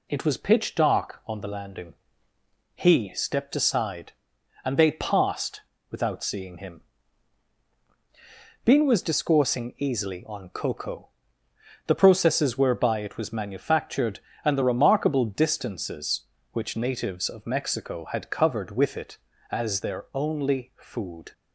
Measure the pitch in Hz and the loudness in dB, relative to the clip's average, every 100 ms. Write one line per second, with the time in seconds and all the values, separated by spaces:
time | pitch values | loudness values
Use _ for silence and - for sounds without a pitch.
0 | _ 143 156 131 - 233 - - 151 110 | _ -2 0 -2 2 2 2 2 4 2
1 | - - - 107 101 101 98 92 85 - | -2 -14 -8 -6 -6 -8 -8 -10 -12 -16
2 | _ _ _ _ _ _ _ - 175 151 | _ _ _ _ _ _ _ 2 4 4
3 | 101 - - 139 - 143 - 127 110 87 | 2 -8 -4 -4 -4 -4 -2 0 -2 -6
4 | 85 _ _ _ _ _ 131 139 160 - | -14 _ _ _ _ _ -2 4 4 2
5 | - 190 117 87 - - _ _ _ - | 0 2 2 -2 -8 -10 _ _ _ -4
6 | 113 92 - 101 95 87 95 85 _ _ | -4 -2 -6 -8 -8 -10 -12 -14 _ _
7 | _ _ _ _ _ _ _ _ _ _ | _ _ _ _ _ _ _ _ _ _
8 | _ _ - - - _ - 294 294 214 | _ _ -20 -20 -20 _ 4 6 6 2
9 | - 151 - 156 135 131 117 - 143 113 | 2 -4 4 4 4 -2 -6 -4 -4 -2
10 | 98 90 - 101 92 - 135 - - 85 | -4 -8 -8 -10 -10 -4 -4 -4 -6 -8
11 | - _ _ _ _ _ - - - 165 | -12 _ _ _ _ _ -20 -16 -2 6
12 | 196 185 165 - 143 117 131 120 120 110 | 8 8 4 2 -2 2 2 4 0 0
13 | 104 - 104 113 101 98 - 156 - - | -4 -6 -6 -6 -6 -10 0 0 0 -2
14 | 117 101 _ - 151 139 127 120 156 208 | -2 -2 _ -4 -2 2 2 4 4 4
15 | - 139 113 101 156 - 117 95 - 78 | 2 2 0 0 0 0 -6 -8 -8 -8
16 | - - _ _ _ 117 110 117 123 127 | -6 -6 _ _ _ -6 -4 -4 -4 -2
17 | 110 90 - 110 117 131 - 117 - 85 | -4 -4 -8 -8 -4 -4 -4 -8 -6 -8
18 | 80 110 - - 160 120 92 101 139 - | -6 -8 -6 0 0 0 -4 0 0 -2
19 | - - _ _ _ 113 117 98 107 95 | -12 -16 _ _ _ -4 -2 -4 -4 -6
20 | - 135 151 151 139 135 120 _ - - | -6 -4 -4 -2 0 -2 -4 _ -10 -8
21 | 95 82 82 _ _ | -6 -10 -16 _ _